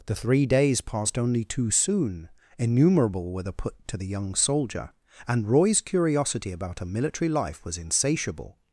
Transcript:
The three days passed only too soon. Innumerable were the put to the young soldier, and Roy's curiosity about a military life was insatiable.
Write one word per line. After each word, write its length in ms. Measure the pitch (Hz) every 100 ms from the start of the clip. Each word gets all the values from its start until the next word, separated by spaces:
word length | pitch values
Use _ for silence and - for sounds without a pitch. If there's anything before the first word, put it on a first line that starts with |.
| -
The 80 |
three 320 | 104 113 135
days 360 | 135 131 143 120
passed 360 | - 110 107 123
only 260 | 120 120
too 280 | 110 - 113
soon. 580 | - - 202 127 87 87 - _ -
Innumerable 760 | 117 120 165 185 113 92 87
were 120 | 92
the 100 | 92
put 340 | - - - -
to 100 | 92
the 100 | 95
young 280 | 101 98
soldier, 580 | 92 - 147 120 - 57 _ _ - -
and 200 | 120 104
Roy's 340 | 135 196 214
curiosity 720 | - 185 165 147 139 113 101
about 300 | 87 90 87
a 40 |
military 440 | 87 101 151 - 165
life 360 | 151 107 -
was 120 | - 85
insatiable. 840 | 82 - 139 160 - 82 52 _ _